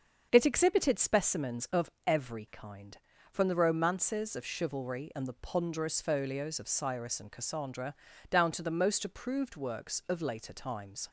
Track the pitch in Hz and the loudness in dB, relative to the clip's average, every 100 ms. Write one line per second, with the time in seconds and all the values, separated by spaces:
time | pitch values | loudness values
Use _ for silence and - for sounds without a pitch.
0 | _ _ _ 240 277 - 359 392 - 214 | _ _ _ 8 8 4 4 4 2 2
1 | - 202 - 170 135 120 - 180 160 _ | 2 2 2 -2 -2 -4 0 0 0 _
2 | - 156 127 113 107 - 107 101 101 - | 2 2 0 -10 -10 -14 -14 -14 -16 -20
3 | _ _ - - 190 175 165 160 165 185 | _ _ -10 0 2 6 4 6 2 0
4 | - 214 220 123 - - 160 139 123 127 | -2 -2 -4 -6 -8 -4 -2 -2 -4 -6
5 | 156 - 131 123 - 180 170 160 160 - | -6 -6 -6 -6 -2 -2 0 -2 -2 -2
6 | - 143 135 135 151 156 - - 139 127 | 0 0 0 -4 -4 -6 -4 -2 -2 -4
7 | 117 - 107 - - 156 139 127 127 - | -6 -8 -8 -8 -6 -4 -4 -6 -8 -8
8 | - - - 180 170 156 165 165 190 202 | -20 -20 2 4 4 0 -2 2 2 2
9 | 202 - - 269 269 151 131 113 - - | -4 -8 -4 -4 -4 -4 -4 -6 -6 -8
10 | - 175 151 113 - - 131 110 98 98 | -4 -2 -2 -4 -10 -10 -6 -6 -8 -12
11 | - | -10